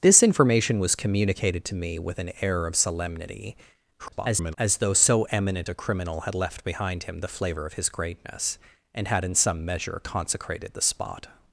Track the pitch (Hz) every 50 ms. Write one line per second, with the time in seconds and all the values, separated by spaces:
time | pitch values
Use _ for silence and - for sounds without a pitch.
0 | - 185 196 - - 220 - - 143 123 117 117 - - 117 104 92 85 - -
1 | - 107 98 101 104 98 92 - - 98 87 87 - - 101 90 87 85 82 82
2 | 87 85 87 - 90 87 - - 98 98 92 87 82 82 85 - - 98 85 85
3 | 87 87 82 82 82 92 98 101 101 104 - - - - _ _ _ _ _ _
4 | - - - - 98 120 110 87 85 82 78 - 120 104 - - 113 101 95 -
5 | - - 120 110 107 - - 104 98 98 95 90 82 - 90 - - - 104 92
6 | 90 85 80 80 - 104 - 90 92 87 - - _ 90 82 - 104 92 90 87
7 | - - 87 82 82 - - - 101 90 80 78 76 78 - - 92 - - -
8 | 85 85 85 - _ - - - - - - - - - _ _ _ _ - 113
9 | 104 - 107 92 90 90 90 - - - 85 80 80 87 90 85 - - 85 -
10 | _ - - 95 82 - - - - - 82 87 - - - - - - - -
11 | - - - - - - - _ _ _